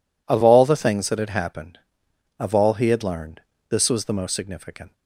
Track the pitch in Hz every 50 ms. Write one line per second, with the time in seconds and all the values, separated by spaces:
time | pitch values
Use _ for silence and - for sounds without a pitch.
0 | _ _ _ _ _ - 135 110 113 113 117 127 131 135 156 - - 117 104 101
1 | 98 - 113 104 107 101 98 107 87 85 _ - 80 87 87 _ _ _ _ _
2 | _ _ _ _ _ _ _ _ 123 95 107 104 104 107 113 101 127 113 117 113
3 | - 98 87 82 78 80 80 - _ _ _ _ _ _ 117 107 - - 123 110
4 | - - 107 98 92 90 - - 92 98 90 76 - - - - 82 92 _ _
5 | _